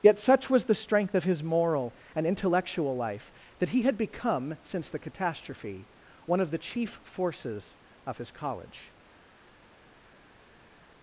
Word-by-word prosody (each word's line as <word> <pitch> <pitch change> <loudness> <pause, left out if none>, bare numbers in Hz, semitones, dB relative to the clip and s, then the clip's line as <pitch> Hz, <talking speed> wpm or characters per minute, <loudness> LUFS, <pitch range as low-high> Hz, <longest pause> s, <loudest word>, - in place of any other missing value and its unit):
Yet 210 -1 +11
such 265 +5 +5
was 255 -2 +6
the 220 -4 +5
strength 210 -3 +2
of 180 -3 +3
his 180 -5 +2
moral 160 -7 +1 0.2
and 155 0 0
intellectual 180 -6 +1
life 110 -4 -5 0.3
that 180 - +1
he 255 0 +3
had 270 -3 +3
become, 200 - -1
since 180 -5 -6
the - - -5
catastrophe, 135 - -6 0.4
one 175 +2 +3
of 180 -5 +1
the 165 - -1
chief 235 -3 -5
forces 135 - -5 0.3
of - - -7
his - - -8
college. - - -9
180 Hz, 140 wpm, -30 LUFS, 150-210 Hz, 0.4 s, Yet